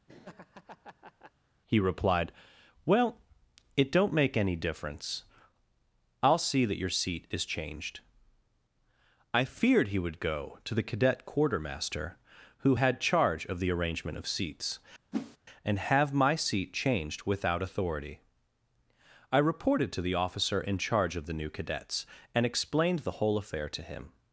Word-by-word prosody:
He 110 Hz, -, +3 dB
replied, 90 Hz, -3 st, +2 dB, 0.5 s
"Well, 230 Hz, +6 st, +4 dB, 0.5 s
it 135 Hz, -1 st, +3 dB
don't 190 Hz, +4 st, +4 dB
make 145 Hz, -6 st, +3 dB
any 95 Hz, -4 st, +2 dB
difference. 80 Hz, -2 st, -5 dB, 1.0 s
I'll 165 Hz, -, +7 dB
see 135 Hz, -6 st, +3 dB
that 100 Hz, -4 st, -2 dB
your 95 Hz, 0 st, -2 dB
seat 90 Hz, -2 st, -1 dB
is -, -, -1 dB
changed." -, -, -6 dB, 1.3 s
I 120 Hz, +1 st, +5 dB
feared 230 Hz, -, +4 dB
he 100 Hz, -1 st, -1 dB
would 85 Hz, -2 st, -5 dB
go 75 Hz, -2 st, -4 dB
to -, -, -4 dB
the -, -, +2 dB
cadet 130 Hz, 0 st, +1 dB
quartermaster, 80 Hz, -, -2 dB, 0.4 s
who 135 Hz, -1 st, +5 dB
had 130 Hz, 0 st, +3 dB
charge -, -, +3 dB
of 95 Hz, -2 st, -5 dB
the 90 Hz, -1 st, 0 dB
arrangement 85 Hz, -1 st, -2 dB
of -, -, -10 dB
seats, -, -, -3 dB, 0.9 s
and 105 Hz, -1 st, +1 dB
have 140 Hz, +6 st, +3 dB
my 140 Hz, +2 st, +5 dB
seat 105 Hz, -, -1 dB
changed 95 Hz, -, -1 dB
without 95 Hz, -3 st, 0 dB
authority. 80 Hz, -7 st, -4 dB, 1.1 s
I -, -, +6 dB
reported 270 Hz, -, +2 dB
to 95 Hz, -, -3 dB
the 90 Hz, +1 st, -1 dB
officer 95 Hz, +2 st, +1 dB
in 100 Hz, -1 st, -2 dB
charge 90 Hz, -1 st, +1 dB
of 80 Hz, -4 st, -6 dB
the 85 Hz, -, -6 dB
new 75 Hz, -1 st, -5 dB
cadets, -, -, -4 dB, 0.3 s
and 120 Hz, 0 st, +4 dB
explained 160 Hz, +7 st, +1 dB
the -, -, -6 dB
whole 105 Hz, 0 st, +2 dB
affair 80 Hz, -8 st, -5 dB
to -, -, -6 dB
him. -, -, -13 dB
100 Hz, 140 wpm, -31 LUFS, 85-135 Hz, 1.3 s, I'll